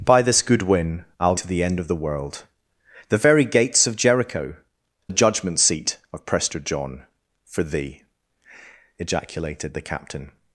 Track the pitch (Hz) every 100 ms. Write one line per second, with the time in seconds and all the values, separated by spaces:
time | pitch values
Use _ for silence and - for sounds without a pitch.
0 | - 127 123 117 - 120 95 92 82 85
1 | - _ 87 90 87 90 90 90 82 85
2 | 76 71 71 - - _ _ _ _ -
3 | _ 107 147 151 120 117 117 - 123 110
4 | 123 123 120 87 69 85 _ _ _ _
5 | - 92 110 101 92 82 - 80 76 -
6 | _ 82 - 87 - 80 71 76 67 64
7 | _ _ _ _ _ - 82 76 69 73
8 | _ _ _ _ _ - - _ _ _
9 | 87 85 - - 80 73 76 76 - 73
10 | - 71 69 _ _